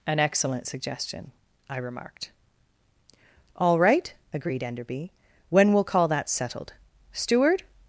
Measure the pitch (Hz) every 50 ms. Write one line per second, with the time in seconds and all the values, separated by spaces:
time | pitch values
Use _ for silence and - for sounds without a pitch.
0 | _ - 156 151 151 151 - - - 131 131 123 - - - 131 - 143 135 -
1 | - - - 95 - 131 _ _ _ _ _ _ _ - 139 127 123 123 123 123
2 | - - _ - - - _ _ _ _ _ _ _ _ _ _ _ _ _ _
3 | _ _ _ _ _ _ _ _ _ _ _ - 180 175 170 165 175 196 262 359
4 | - - - _ _ _ - 147 - 139 131 123 131 120 120 120 120 - 127 135
5 | 160 190 _ _ _ _ _ _ _ _ 160 190 202 208 202 208 190 - - 185
6 | 170 156 156 147 - - - - 127 117 - - - - - _ _ _ _ _
7 | _ _ - - - - 233 240 269 302 359 381 - _ _ _ -